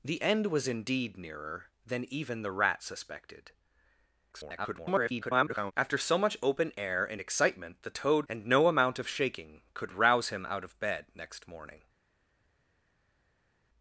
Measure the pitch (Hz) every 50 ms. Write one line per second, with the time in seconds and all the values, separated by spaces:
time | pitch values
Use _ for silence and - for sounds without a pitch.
0 | - 131 135 - - 170 214 220 208 202 160 147 127 131 117 113 104 127 131 131
1 | 123 110 92 92 87 80 78 73 76 76 82 90 - _ _ _ _ - 127 123
2 | 123 - 127 151 156 127 120 113 107 101 95 98 104 95 - - - - 92 -
3 | - - - - _ - - - _ - _ _ _ _ _ _ _ _ _ _
4 | _ _ _ _ _ _ - - - 73 - 85 101 104 104 - - 170 185 165
5 | 120 117 123 117 104 123 127 127 139 151 113 107 101 101 - - 135 - - 135
6 | - - 165 170 202 214 - - - 135 135 - 165 160 - - 101 95 92 90
7 | 95 - 110 98 92 - - - 151 - - 92 87 82 87 _ - - _ -
8 | - 139 156 151 147 - 113 117 101 117 127 139 160 175 165 143 127 127 123 -
9 | 120 - - - 139 127 - - 80 78 78 78 _ _ _ - - 87 82 95
10 | 113 120 123 120 113 - 110 98 92 69 98 98 92 87 _ _ 110 104 92 76
11 | 73 _ _ - 82 - - - - - 85 82 76 71 - 76 _ _ _ _
12 | _ _ _ _ _ _ _ _ _ _ _ _ _ _ _ _ _ _ _ _
13 | _ _ _ _ _ _ _ _ _ _ _ _ _ _ _ _